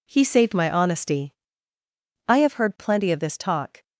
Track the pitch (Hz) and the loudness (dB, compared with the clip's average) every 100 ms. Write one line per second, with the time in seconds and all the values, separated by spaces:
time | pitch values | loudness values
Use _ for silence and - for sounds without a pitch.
0 | _ 277 269 247 233 190 165 165 180 165 | _ 0 2 4 2 0 0 0 0 -2
1 | - 143 139 _ _ _ _ _ _ _ | -4 -4 -4 _ _ _ _ _ _ _
2 | _ _ - 254 294 - 220 - - 208 | _ _ 0 2 2 0 -4 -4 -2 -2
3 | 196 156 156 - - 160 135 - _ | 0 -2 -4 -6 -4 -4 -6 -16 _